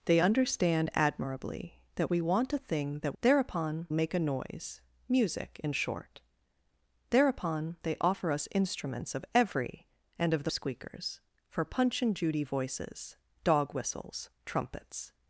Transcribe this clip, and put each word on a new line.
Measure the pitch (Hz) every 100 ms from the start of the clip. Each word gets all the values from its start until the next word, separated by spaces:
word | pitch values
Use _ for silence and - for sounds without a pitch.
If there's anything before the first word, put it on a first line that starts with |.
They | - 165
understand | 180 240 254 - 175 160 160
admirably | - 151 - 135 131 - - 170 - _
that | - 165
we | 175
want | 165 196 262
a | 285
thing | - 156 143 147
that | 147 -
thereupon | 233 285 269 170 156 156 175
make | 156 160
a | 180
noise, | 156 135 - 160 - - _ _ -
music, | 254 214 - - -
in | 147
short; | 139 - - - - _ _ _ _ _ _ _ _ _
thereupon | 240 285 262 170 156 160 170
they | 165 -
offer | 175 190 170
us | 147 -
instruments | 196 190 - 139 120 -
of | 135 -
every, | 247 220 - - - _ _ _ -
and | 170
of | 160
the | 143
squeakers | - 139 123 - - - - _ _ _
for | -
Punch | 156 - 254 -
and | 240 190
Judy | 165 151
voices, | 143 135 131 - - - - - _ _
dog | - 151 143
whistles, | 147 - - - - - _ -
trumpets. | - - - - - - _